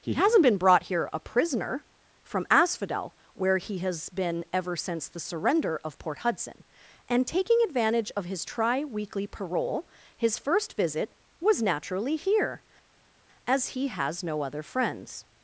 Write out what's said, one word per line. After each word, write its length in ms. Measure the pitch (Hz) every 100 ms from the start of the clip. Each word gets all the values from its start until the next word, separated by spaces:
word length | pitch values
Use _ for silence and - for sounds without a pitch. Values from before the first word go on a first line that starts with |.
He 120 | -
hasn't 300 | 214 403 453
been 140 | 285 196
brought 260 | 185 180
here 260 | - 175 147
a 60 | -
prisoner, 680 | - 233 330 254 123 254 _ _ _ _
from 240 | - 196 -
Asphodel, 640 | 233 349 - 190 117 92 _ _
where 240 | - 190 190
he 220 | - 190
has 300 | 185 165 -
been 340 | 175 175 170 -
ever 240 | 185 180
since 320 | 175 - 170 -
the 120 | 165
surrender 600 | - 165 196 320 202 160
of 160 | 156 -
Port 200 | 165 143
Hudson, 440 | 240 202 - - - - - - -
and 200 | 247 254
taking 320 | 359 381 466
advantage 460 | 427 262 220 233 214 -
of 100 | 175
his 180 | 185
tri 400 | - - 226 262
weekly 420 | 302 214 208 202 202
parole, 640 | - 185 175 123 233 - - - _
his 220 | 226 220
first 380 | - 370 - -
visit 360 | 170 151 214 _ _ _
was 220 | 381 311
naturally 540 | 220 151 - 185 240 311
here, 460 | 381 427 151 123 _ _ _ _ _ _ _ _ -
as 220 | 269 -
he 180 | 254 269
has 360 | 185 143 170
no 180 | 170 151
other 220 | 139 147
friends. 600 | 139 - 220 113 101 - - _